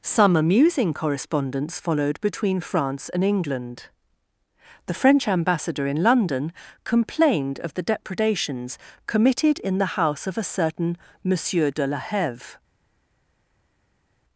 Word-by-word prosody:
Some 200 -5 +5
amusing 195 - +4
correspondence 145 0 -3
followed 150 -3 -1
between 205 -2 -1
France 140 -5 -3
and 180 +1 -1
England. 140 -12 -2 1.0
The - - -3
French 275 -1 +5
ambassador 170 -5 0
in 140 +3 -1
London 175 - +2 0.3
complained 230 - +1
of 165 -4 -8
the 180 - -3
depredations 190 - -2 0.3
committed 265 +7 +3
in 190 -1 -2
the 190 -2 -1
house 150 -3 0
of 190 +3 -4
a - - -2
certain 170 -2 -2 0.3
Monsieur 175 -4 +1
de 140 0 -2
la 145 +1 -3
Heve. 180 - -4
175 Hz, 115 wpm, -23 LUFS, 145-210 Hz, 1.0 s, Some